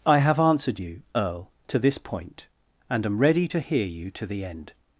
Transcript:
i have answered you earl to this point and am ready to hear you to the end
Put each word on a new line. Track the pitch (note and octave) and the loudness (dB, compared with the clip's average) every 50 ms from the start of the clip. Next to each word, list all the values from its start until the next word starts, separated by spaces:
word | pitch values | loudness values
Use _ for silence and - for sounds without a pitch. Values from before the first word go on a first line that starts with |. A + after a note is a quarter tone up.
| _ | _
i | D#3 D3 | 4 4
have | D3 C#3 D3+ D#3 D#3+ | 4 4 4 4 4
answered | D#3+ D#3+ D#3+ D3 - C3+ G2+ | 4 4 4 2 0 -4 -4
you | - F2+ E2+ E2+ - - _ - | -4 -8 -10 -10 -12 -18 _ -4
earl | A#2 G#2 F2+ F2 F2 F#2 _ _ _ _ | -2 -2 -2 -4 -8 -12 _ _ _ _
to | - - B2+ | -2 -2 2
this | A2+ C#3 C3+ | 2 2 0
point | - _ - A#2 F2+ F2 F#2 - - - _ _ _ _ _ _ _ _ _ | 0 _ -8 -8 -8 -8 -12 -16 -20 -20 _ _ _ _ _ _ _ _ _
and | B2+ A#2 G#2+ | -4 -2 -2
am | G#2+ G2+ G#2 | -2 0 4
ready | C3+ D3+ D#3+ F3 F3+ | 4 4 4 4 0
to | E3 - | 0 -2
hear | E3+ - - D#3+ B2+ G2+ | -4 -2 0 0 0 0
you | F#2 E2+ E2 E2 F#2+ | -2 -6 -8 -10 -10
to | - - A2 | -8 -8 -8
the | F#2 G2+ G2 F#2+ | -6 -6 -8 -6
end | F#2 E2+ E2 D2+ - _ _ _ _ _ | -8 -10 -12 -14 -16 _ _ _ _ _